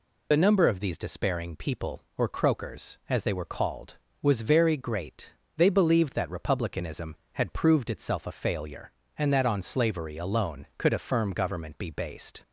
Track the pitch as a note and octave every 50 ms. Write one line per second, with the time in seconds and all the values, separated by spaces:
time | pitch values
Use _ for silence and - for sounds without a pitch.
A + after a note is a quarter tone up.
0 | _ _ _ _ _ _ D3+ D3 E3+ G3+ G#3+ F#3+ F3 B2+ G2+ F2+ G#2 F#2+ E2+ -
1 | - F2 - - - F#2+ F2+ E2+ E2+ E2+ E2 - - D3 C3 _ - D#2+ C2+ -
2 | _ _ _ - A#2+ A2 - - - C#3+ A#2 - - C#2 - - - - - _
3 | _ - C3+ A2+ - A2+ G2 F2+ E2+ _ - - G#2+ E2+ C#2+ A#1 - - - _
4 | _ _ _ _ - C#3+ C3+ A2 A2 A2 D3+ D#3+ E3+ E3 D#3 C#3 - A#2+ A2+ G2
5 | D#2+ D2+ _ - - - _ _ _ _ _ - E3+ G3 F3 G3 F3 D#3+ E3 E3
6 | E3 C#3 - - F2+ D2 F2 F2 _ - C#3 B2 A#2+ G#2 - G#2+ F2+ E2 D#2 -
7 | E2 D#2+ D#2 _ _ _ _ - B2 F2+ _ - - D#3+ D#3+ D3 A#2 - A2+ -
8 | - - G2+ E2 - - - - - A2 F2 D#2 D2+ D#2 C#2+ - - - _ _
9 | _ _ _ - D3+ C#3+ C#3 C3+ B2+ A#2+ G#2 G2 F#2 - - C3 A#2+ A2+ F#2 F2+
10 | D#2+ D#2 D2+ D#2 E2+ F#2+ G#2 A#2 G2+ E2+ D2+ C2+ C#2+ _ _ - - D3+ A2+ G2+
11 | - - C3 A#2 A2 G2 F2+ A2 F#2+ F2 F#2+ E2+ D#2+ D2+ D2 _ - E2 D2+ -
12 | F2 D2+ A#1 - - - _ - _ _